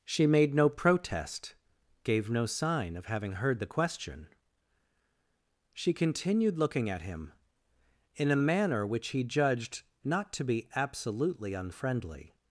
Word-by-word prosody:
She 160 Hz, -2 st, +3 dB
made 150 Hz, -1 st, +6 dB
no 150 Hz, 0 st, +7 dB
protest, 175 Hz, +4 st, 0 dB, 0.5 s
gave 110 Hz, -1 st, +1 dB
no 115 Hz, 0 st, +1 dB
sign 135 Hz, -, -1 dB
of 90 Hz, 0 st, -11 dB
having 105 Hz, -3 st, -4 dB
heard 125 Hz, +5 st, 0 dB
the 105 Hz, -, -5 dB
question; 160 Hz, -, -3 dB, 1.4 s
she 175 Hz, -, 0 dB
continued 185 Hz, +5 st, +1 dB
looking 145 Hz, -7 st, 0 dB
at 90 Hz, -4 st, -6 dB
him 80 Hz, -4 st, -10 dB, 0.8 s
in 145 Hz, -1 st, +1 dB
a -, -, +6 dB
manner 155 Hz, -, +2 dB
which 115 Hz, +2 st, -3 dB
he 130 Hz, -2 st, -1 dB
judged 125 Hz, -2 st, 0 dB, 0.2 s
not 195 Hz, +9 st, -2 dB
to 150 Hz, -, -3 dB
be 120 Hz, -4 st, -1 dB
absolutely 135 Hz, -, -2 dB
unfriendly. 90 Hz, -, -6 dB
130 Hz, 135 wpm, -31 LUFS, 105-155 Hz, 1.4 s, no